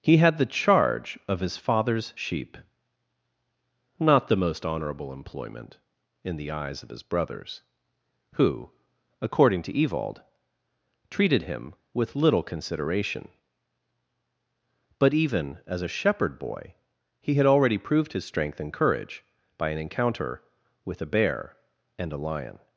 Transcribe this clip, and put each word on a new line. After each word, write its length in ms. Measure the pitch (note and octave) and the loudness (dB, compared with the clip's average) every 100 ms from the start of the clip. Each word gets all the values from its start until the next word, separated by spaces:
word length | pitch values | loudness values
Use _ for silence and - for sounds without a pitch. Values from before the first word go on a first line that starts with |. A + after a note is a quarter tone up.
He 140 | - D#3+ | 6 8
had 220 | E3 D#3 | 6 4
the 80 | B2+ | -2
charge 720 | - - F#3 C2 A#1 - - - | 0 4 4 4 0 -6 -14 -4
of 140 | F#2 | -2
his 160 | F2+ - | -2 -4
father's 580 | - A2 A2 A2+ - | 0 2 2 -2 -4
sheep, 420 | - - D#2+ - - - _ _ _ _ _ _ _ _ _ _ _ _ _ | -12 -6 -6 -6 -16 -20 _ _ _ _ _ _ _ _ _ _ _ _ _
not 300 | D#3 C#3 - | 4 4 4
the 80 | G2 | 2
most 280 | F2 D#2 | 2 0
honorable 480 | E2+ D#2+ D#2 C#2+ C#2 | -4 -4 -6 -6 -10
employment 680 | C2+ - C#2+ A1+ A1+ A#1 - _ _ _ _ | -12 -12 -12 -10 -12 -16 -20 _ _ _ _
in 140 | F#2 D#2+ | -8 -6
the 160 | D2 | -6
eyes 320 | D2+ C#2 C#2 | -6 -6 -10
of 60 | - | -12
his 120 | A#1+ | -16
brothers, 600 | - F2 D#2+ G#1+ G1+ - _ _ _ _ _ _ _ | -2 0 0 -6 -12 -18 _ _ _ _ _ _ _
who, 360 | - A2+ A#1 B1 _ _ _ _ _ | 2 2 2 -12 _ _ _ _ _
according 420 | A#2+ - C3+ F#2 | -4 4 4 4
to 140 | - C3+ | -2 -2
Ewald, 460 | D3 D#2 G#1 G#1 _ _ _ _ _ _ _ _ _ | 0 -2 -6 -10 _ _ _ _ _ _ _ _ _
treated 320 | - G3+ B2+ | 0 2 2
him 320 | F#2+ B1+ C2+ - _ | 0 -8 -10 -18 _
with 200 | A#2+ A2+ | -4 -4
little 300 | C#3 D#3 G2 | 2 4 2
consideration; 880 | - E2 - D#2 D2 G2 G2+ - - _ _ _ _ _ _ _ _ _ _ _ _ _ _ _ _ _ | -2 -10 -6 -4 -2 -2 -4 -8 -12 _ _ _ _ _ _ _ _ _ _ _ _ _ _ _ _ _
but 140 | C3+ | 4
even 440 | D3+ D#3 G#2 C#2+ E2+ - | 4 2 0 -2 -10 -8
as 160 | F2+ | -6
a 60 | F2 | -4
shepherd 500 | - G3 G#3 E2+ C2+ | -2 -2 0 -2 -2
boy 360 | B1+ G1+ - _ _ _ _ _ | -8 -8 -12 _ _ _ _ _
he 140 | - | -2
had 100 | C#3+ | 4
already 320 | C#3 C#3+ C3 G#2 | 6 6 4 2
proved 360 | - D3+ D3+ | 2 0 2
his 120 | F#2+ | -6
strength 360 | - - D2+ - | -4 -4 -4 -4
and 120 | D2+ | -10
courage 520 | - D3 C2 G#1 - _ _ _ - | 0 0 0 -6 -16 _ _ _ -4
by 120 | D#2+ | -4
an 80 | D#2 | -2
encounter 680 | D#2+ - B2 A2+ C2 B1 _ _ _ _ | -6 -2 -2 -2 -6 -8 _ _ _ _
with 180 | - - | -12 -8
a 40 | D#2 | -2
bear 500 | G#2+ G2+ A#1+ - _ _ _ _ - | 0 0 -2 -10 _ _ _ _ -10
and 140 | E2+ | -8
a 60 | D2 | -6
lion. 420 | D#2 D2+ A#1+ G1+ _ | -6 -6 -8 -16 _